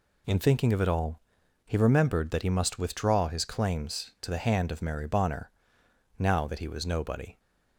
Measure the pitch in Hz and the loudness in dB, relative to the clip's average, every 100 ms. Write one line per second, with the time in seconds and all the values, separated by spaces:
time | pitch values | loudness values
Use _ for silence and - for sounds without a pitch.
0 | _ _ - 98 139 131 123 98 92 82 | _ _ -2 2 4 4 2 2 2 2
1 | 80 80 _ _ _ _ _ 107 113 139 | -2 -8 _ _ _ _ _ 4 6 6
2 | 151 85 78 82 95 92 87 - 90 - | 4 0 -2 -2 0 0 0 -4 -6 -2
3 | 107 107 82 82 - - 113 82 73 - | 2 2 0 -4 -6 -2 -2 -2 -4 -8
4 | - _ - 85 117 104 87 78 82 76 | -12 _ -6 -4 0 0 0 -4 -4 -4
5 | 76 101 92 69 - _ _ _ _ _ | -2 0 0 -2 -10 _ _ _ _ _
6 | _ - 95 87 73 78 80 76 85 82 | _ -2 2 2 0 -6 -8 -6 -4 -2
7 | 71 64 - - _ _ _ | -4 -8 -10 -16 _ _ _